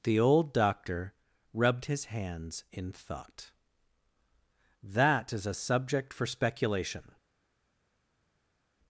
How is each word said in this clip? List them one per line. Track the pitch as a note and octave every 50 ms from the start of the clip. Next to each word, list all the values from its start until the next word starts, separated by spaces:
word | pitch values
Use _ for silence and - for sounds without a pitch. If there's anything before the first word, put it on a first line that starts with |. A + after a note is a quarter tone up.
| -
The | A#2+ A2 A2
old | A#2 B2+ C#3+ E3 E3 D3
doctor | - B2 G#2+ G2+ G2 - - - F2+ E2+ F2+ G2+ _ _ _ _ _ _ _ _ -
rubbed | A2+ A#2 B2 B2 B2 B2+
his | - D3 C#3+ -
hands | - A2+ A#2 G2 F2+ E2+ E2 D#2+ E2 - - _ _
in | - G2+ F2+ F#2 F#2+
thought. | - - - E2 C2+ - - _ - - - _ _ _ _ _ _ _ _ _ _ _ _ _ _ _ _ _ _ _ _ _ _ _ _ _ _
"That | - G2 F#2+ A2+ C3+ D3+ D3 A#2+ A2 - A#2+
is | G#2+ F#2+
a | G#2 F#2+
subject | - - - B2+ B2+ C3 C3 D3 C3+ C3 - -
for | - B2
speculation. | B2 - _ C3 A#2 - - A#2+ A2 G#2 F#2+ - - - F2 - - _ _ _ _ _ _ _ _ _ _ _ _ _ _ _ _ _ _ _ _ _ _ _ _ _ _ _ _ _ _ _ _ _ _ _